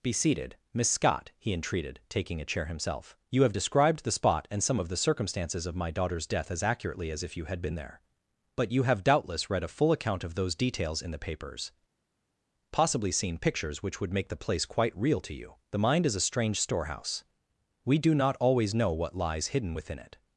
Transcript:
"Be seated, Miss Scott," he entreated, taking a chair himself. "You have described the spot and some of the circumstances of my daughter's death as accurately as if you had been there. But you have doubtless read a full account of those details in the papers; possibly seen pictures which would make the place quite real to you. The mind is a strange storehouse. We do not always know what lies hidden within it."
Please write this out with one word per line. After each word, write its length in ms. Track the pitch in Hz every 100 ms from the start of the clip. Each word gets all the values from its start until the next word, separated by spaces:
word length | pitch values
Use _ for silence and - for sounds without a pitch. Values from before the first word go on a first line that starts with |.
"Be 100 | 127
seated, 420 | 113 160 123 64 - _
Miss 160 | 113 120
Scott," 400 | - 147 64 - _
he 160 | 117
entreated, 460 | 87 - 92 71 - _
taking 320 | 107 90 85
a 40 |
chair 200 | 73 -
himself. 500 | 78 82 - 67 - - _
"You 140 | 123
have 100 | 131
described 540 | 98 - 143 151 160 -
the 100 | -
spot 320 | 117 80 -
and 140 | 104
some 160 | - 123
of 80 | 85
the 80 | 90
circumstances 720 | - 156 101 98 85 90 87
of 100 | 85
my 160 | 85
daughter's 340 | 78 90 85 -
death 240 | 95 -
as 140 | 87
accurately 480 | 101 120 90 82 82
as 100 | 76
if 140 | 85 -
you 80 | 80
had 140 | 92
been 160 | 87 80
there. 240 | 65 - _ _ _ _ _ -
But 160 | 110
you 120 | 127
have 200 | 127 110
doubtless 460 | 92 143 - 82 -
read 120 | 92
a 60 | 82
full 240 | - 156
account 320 | 160 117 95
of 120 | 87 85
those 200 | 92 -
details 460 | 127 - 80 80
in 100 | 87
the 80 | 76
papers; 540 | - 78 71 65 - _ _ _ _ _ _ _ _ _ _
possibly 400 | - 160 131 101
seen 260 | - 95 82
pictures 460 | 170 - 76 73
which 180 | 98 -
would 120 | 95
make 160 | 98 -
the 120 | -
place 240 | - 87
quite 320 | - - 113 87
real 240 | 135 117
to 140 | -
you. 220 | 69 57 - _
The 60 | 101
mind 300 | 113 160 156
is 80 |
a 140 | 98 -
strange 300 | 127 110 101
storehouse. 680 | - 95 76 62 - - _ _ _ _ _ _
We 140 | - 151
do 160 | 160
not 200 | 151 135 -
always 360 | 127 127 104
know 180 | 113 107
what 240 | 80 85
lies 340 | 92 85 80 -
hidden 260 | 139 95
within 260 | 80 - 73
it." 180 | - - _